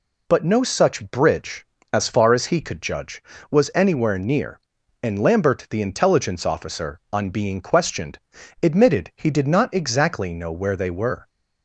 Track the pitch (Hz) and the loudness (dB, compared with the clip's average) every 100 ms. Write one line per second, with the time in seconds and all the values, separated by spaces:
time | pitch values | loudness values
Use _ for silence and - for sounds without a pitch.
0 | _ _ _ 165 160 226 254 - 156 - | _ _ _ 2 4 2 0 2 2 2
1 | 101 123 123 82 - - _ _ _ 113 | -8 2 2 2 -4 -16 _ _ _ -2
2 | - 127 113 123 - 170 - 87 - 78 | 2 4 6 4 2 -4 -4 -10 -6 -8
3 | - - _ - - 147 143 - 196 147 | -8 -16 _ -20 0 2 2 2 2 2
4 | 113 95 98 143 67 - _ _ _ _ | 0 -2 0 -2 -2 -10 _ _ _ _
5 | 117 101 131 226 151 117 - 110 98 - | -4 0 2 4 2 0 -4 -4 -4 0
6 | 185 170 - 87 87 80 82 - 78 - | 2 2 0 -4 -4 -4 -8 -8 -8 -8
7 | _ 104 101 104 101 95 - 170 175 - | _ -4 -4 -4 -4 -6 -2 -2 -2 -8
8 | 78 - _ - - - 170 165 247 123 | -10 -14 _ -20 -20 -2 0 4 4 2
9 | 78 _ - 143 139 180 - 190 143 117 | -4 _ -2 0 2 0 0 -2 -2 0
10 | 160 - 92 85 85 82 98 95 92 87 | -2 -2 -8 -6 -8 -4 -4 -2 -4 -4
11 | 113 104 _ _ _ _ | -6 -6 _ _ _ _